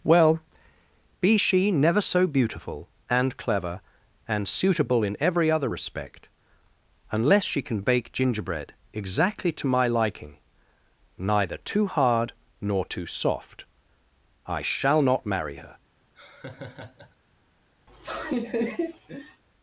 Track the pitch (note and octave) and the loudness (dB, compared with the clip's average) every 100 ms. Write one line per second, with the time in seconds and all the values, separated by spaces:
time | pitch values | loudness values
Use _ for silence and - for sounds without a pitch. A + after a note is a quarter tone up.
0 | E3 E3+ D#3 D#3+ _ _ _ _ _ _ | 6 6 6 4 _ _ _ _ _ _
1 | _ _ F#3+ A3 - F#3 G3 E3 D3+ F3+ | _ _ 4 4 4 2 4 4 4 4
2 | - F3+ F3+ C#3 A#2 - - D2+ E2 _ | 2 2 2 2 0 -2 -10 -10 -12 _
3 | - B2 C3 - - G#2 F2 F2+ _ _ | 0 2 2 -2 -2 0 -2 -8 _ _
4 | _ _ - G#2+ G2+ - F#3+ F3+ C3+ B2 | _ _ -4 -2 -2 0 2 2 2 2
5 | G#2 G#2 D#3+ E3+ D#3+ D#3+ C3 F2 - D2+ | 0 0 -2 0 0 0 -2 -4 -8 -10
6 | C#2+ - - _ _ _ _ _ _ _ | -12 -16 -20 _ _ _ _ _ _ _
7 | _ A2 B2 G3+ - D3 - G#2+ G#2 B2 | _ -2 2 2 2 -6 -4 -4 0 -2
8 | - - C3 G#2+ F2+ D#2+ C#2+ - _ A2 | -2 -2 -2 -2 -4 -8 -8 -18 _ -8
9 | G2 F#2 F#3 - F3 - C#3 B2+ B2 A#2 | -4 0 0 0 -4 -2 0 2 2 2
10 | A2 - D2 C#2+ _ _ _ _ _ _ | 0 -2 -18 -18 _ _ _ _ _ _
11 | _ - F#2+ G#2 F#2+ E2+ - G#3 G3+ - | _ -6 0 0 0 -4 -2 0 0 2
12 | B2+ A#2 A#2 - _ _ G#2 G2 F2+ - | 4 2 0 -8 _ _ -2 -2 -2 -6
13 | E2+ - C#3 D2 - - - _ _ _ | -6 -2 -2 -2 -8 -20 -20 _ _ _
14 | _ _ _ _ - D#2+ D2 - C#3 D3+ | _ _ _ _ -6 -6 -4 -2 0 2
15 | C3+ B2+ G#2 F#2+ D2+ C#2+ - - _ _ | 2 0 -2 -4 -4 -10 -16 -20 _ _
16 | _ _ - - C3 - B2 - A2 _ | _ _ -20 -18 -18 -16 -16 -16 -18 _
17 | - _ _ _ _ _ _ _ _ - | -20 _ _ _ _ _ _ _ _ -18
18 | - - D#4 A#3+ - A3+ G#3+ - E4 - | -10 -10 -4 -4 -4 -2 -2 -4 -6 -8
19 | _ C#4 - _ _ _ | _ -18 -18 _ _ _